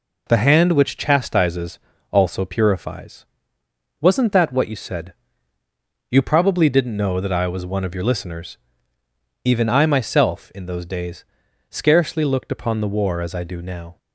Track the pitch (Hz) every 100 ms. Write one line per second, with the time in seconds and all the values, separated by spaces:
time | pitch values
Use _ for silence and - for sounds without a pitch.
0 | _ _ _ 113 127 151 175 151 139 -
1 | - 143 - 107 90 87 87 - _ _
2 | _ 101 92 - 95 - 107 92 - 87
3 | 90 - _ _ _ _ _ _ _ _
4 | 160 190 233 185 165 127 120 110 - 87
5 | 85 _ _ _ _ _ _ _ _ _
6 | _ 127 - 156 180 180 156 127 123 104
7 | 101 92 95 90 90 90 90 95 95 92
8 | 104 120 92 85 85 - _ _ _ _
9 | _ _ _ _ 123 117 113 127 156 143
10 | - 151 110 98 - 101 90 90 87 92
11 | 87 90 _ _ _ _ _ - - 165
12 | 160 - 147 131 - - 117 110 104 104
13 | 98 87 87 90 87 87 87 87 85 -
14 | _